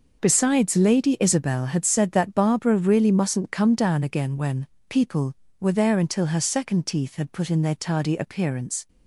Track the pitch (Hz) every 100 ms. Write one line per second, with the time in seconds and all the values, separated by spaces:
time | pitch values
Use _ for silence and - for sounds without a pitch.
0 | _ _ 196 - 254 277 202 185 190 254
1 | 277 262 190 165 139 127 127 170 - -
2 | 202 185 180 196 202 233 240 208 180 214
3 | 220 190 196 202 180 - 214 226 208 156
4 | 143 151 135 139 147 131 139 _ _ 269
5 | 240 156 135 - - _ 190 185 220 208
6 | 170 - 165 165 - 269 254 190 - 156
7 | 131 - 151 - 175 160 156 156 - 160
8 | 151 160 185 - 170 127 127 - - _